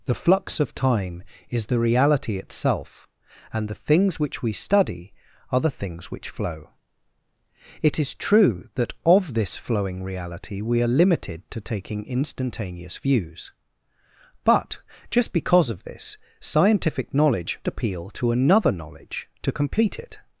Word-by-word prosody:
The 125 - 0
flux 190 0 +2
of 145 -5 -1
time 95 -9 -1 0.3
is 115 -3 -1
the 120 0 +1
reality 125 -1 +2
itself, 95 - -1 0.5
and 110 -1 -2
the 105 - -9
things 170 +3 +3
which 150 -2 -2
we 115 -4 -1
study 100 - +1 0.4
are 125 - +3
the 155 0 -1
things 90 -3 -7
which - - -8
flow. 80 -3 -6 1.1
It 155 0 +3
is 145 -2 +3
true 195 - +3
that 120 -2 -2
of 175 - +5
this 110 -5 +2
flowing 95 -5 -3
reality 95 +2 -7
we 120 +2 +1
are 120 +2 +1
limited 165 - +2
to 115 - -6
taking 105 0 -5
instantaneous 115 - -2
views. 95 -12 -2 0.9
But, - - +2 0.3
just 240 0 +2
because 175 -3 +4
of 110 -6 -7
this, - - -1 0.2
scientific 160 - +2
knowledge 140 - +1
appeal 90 0 -4
to 120 +2 -1
another 140 - +4
knowledge 80 -3 -8
to - - 0
complete 200 +9 0
it. 485 - -12
120 Hz, 140 wpm, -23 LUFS, 95-150 Hz, 1.1 s, of